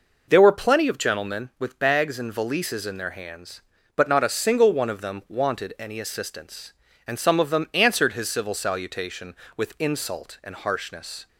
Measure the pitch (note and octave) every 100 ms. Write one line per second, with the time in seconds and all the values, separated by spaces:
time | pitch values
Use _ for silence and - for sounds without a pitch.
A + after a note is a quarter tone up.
0 | _ _ _ E3 G3+ G3+ A#3 D4 D4 -
1 | B2 G#2 G2+ G#2 B2+ _ B2+ _ C3+ C#3+
2 | D#3 B2 A#2 A2 A2+ D3 F3 A2+ G2+ F#2+
3 | F#2 F#2 F2 E2+ F2+ - _ _ _ -
4 | C#3+ C#3+ A#2+ - A3+ A#3+ A3 D3 A#2 G2+
5 | G2 G2 _ A2 C#3 A#2+ F#2+ - A2 A2
6 | G#2+ - G2 - D2+ - - _ _ _
7 | - A#2+ - E3 D3 D#3 D#3 E3 A#3 -
8 | C#3 A#2+ G#2+ - G#2 G2 G#2 F#2+ F2+ -
9 | F2+ - F2+ - - - A2 - D3+ D3
10 | - E2+ - - G2 F#2 G#2+ F#2 - E2
11 | - - -